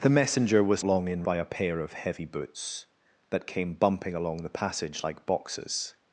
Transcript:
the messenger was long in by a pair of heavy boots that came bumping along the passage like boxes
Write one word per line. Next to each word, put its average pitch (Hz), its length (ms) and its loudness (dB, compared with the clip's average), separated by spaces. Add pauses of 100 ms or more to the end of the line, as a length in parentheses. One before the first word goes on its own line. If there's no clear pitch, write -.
the 139 80 6
messenger 127 540 6
was 101 220 2
long 92 240 2
in 87 160 -2
by 87 140 0
a 85 80 -2
pair 85 340 -2
of 76 140 -6
heavy 87 320 -6
boots - 640 -10 (440)
that 95 160 -4
came 90 280 -4
bumping 95 380 2
along 85 300 -4
the 80 60 -8
passage - 560 -6
like 78 240 -6
boxes - 680 -4 (200)